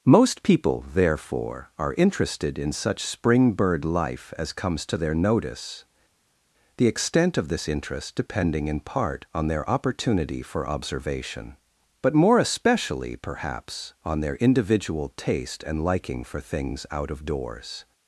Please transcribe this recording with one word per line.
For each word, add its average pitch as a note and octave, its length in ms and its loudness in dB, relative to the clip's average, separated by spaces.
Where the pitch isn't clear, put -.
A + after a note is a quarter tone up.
Most A3 360 8
people, C2 500 2
therefore, C2 840 -2
are C#2+ 160 -2
interested D#2 640 0
in D2 140 -2
such - 340 -4
spring B2 460 4
bird F2+ 340 0
life D#2+ 500 -4
as D#2+ 160 -6
comes E2+ 360 -4
to - 100 -4
their D#2 160 0
notice, E2+ 720 -2
the B2 100 4
extent E3+ 500 2
of D2+ 120 -2
this D#2+ 200 -4
interest D2 460 -6
depending D#2 520 0
in D2+ 120 -2
part D#2+ 560 -4
on D#2+ 120 0
their D#2 220 -2
opportunity F#2 720 -2
for C#2 260 -6
observation, C2+ 920 -6
but C3 140 2
more G3+ 240 8
especially, C#2 760 0
perhaps, - 800 -10
on D#2 180 -2
their D2 160 -2
individual G#2+ 800 2
taste D2+ 480 -4
and D#2 180 -2
liking E2 400 -2
for - 180 -10
things C#2 480 -6
out D2 220 -6
of D2 160 -8
doors. A#1+ 580 -8